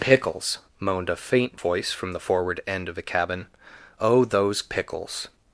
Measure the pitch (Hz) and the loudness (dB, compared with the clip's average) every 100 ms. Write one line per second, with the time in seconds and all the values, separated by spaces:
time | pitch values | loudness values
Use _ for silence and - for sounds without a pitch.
0 | - 131 - 92 - - _ _ 98 92 | 8 6 6 -4 -6 -6 _ _ -2 0
1 | 90 87 - 127 123 - 87 90 - - | -2 -4 0 0 0 -2 0 0 -2 -6
2 | 92 87 - 92 90 87 - 95 87 87 | -6 -6 0 0 0 -4 -6 -6 -6 -10
3 | - 92 87 90 - _ - - - - | -6 -4 -4 -6 -10 _ -20 -20 -20 -2
4 | 110 123 120 104 101 101 - - - 82 | 4 4 4 4 2 0 -4 -6 -4 -8
5 | - - - _ _ | -8 -12 -12 _ _